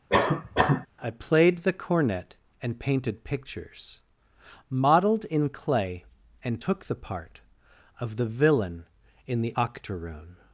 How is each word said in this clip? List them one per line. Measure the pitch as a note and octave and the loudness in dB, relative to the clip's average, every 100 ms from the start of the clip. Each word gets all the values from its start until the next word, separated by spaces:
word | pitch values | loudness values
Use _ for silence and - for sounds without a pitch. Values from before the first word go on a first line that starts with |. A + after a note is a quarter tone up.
| _ - - D3 - - - C#3 - _ | _ 2 2 -2 -4 2 2 2 -2 _
I | A#2 | -8
played | - - D#3+ E3+ F3 | -8 2 6 6 4
the | F#3 | -4
cornet | F#3 - E3+ C3+ F#2 - - _ _ | -4 0 2 2 -2 -8 -20 _ _
and | B2 A#2 | -8 -6
painted | - C3+ C3 G#2 | -2 -2 -2 -8
pictures, | - B2+ - F#2 D#2+ - - - _ _ _ _ - - _ | -8 -8 -8 -14 -14 -14 -14 -14 _ _ _ _ -20 -20 _
Modeled | C3 C3+ E3 G3+ A3 - | 2 6 6 6 0 0
in | D#3 D3 | 0 0
clay | - - B2+ F#2+ F2 - _ _ _ | -2 0 0 0 -6 -14 _ _ _
and | B2+ A2+ | -6 -4
took | - F#3+ - | -2 -4 -4
the | |
part | A2 - F2+ - - _ _ _ _ _ - | -8 -6 -10 -10 -20 _ _ _ _ _ -10
Of | A#2 G#2+ | -8 -4
the | |
villain | A#2 A2+ D3+ C#3 F2+ E2+ E2+ _ _ _ - | -4 2 4 4 0 -8 -16 _ _ _ -6
in | A#2+ | -2
the | A#2 A#2 | -2 -2
"Octoroon." | A#2 - - F#2 E2 D#2 E2 F2+ _ | -2 -4 -10 -8 -8 -12 -16 -20 _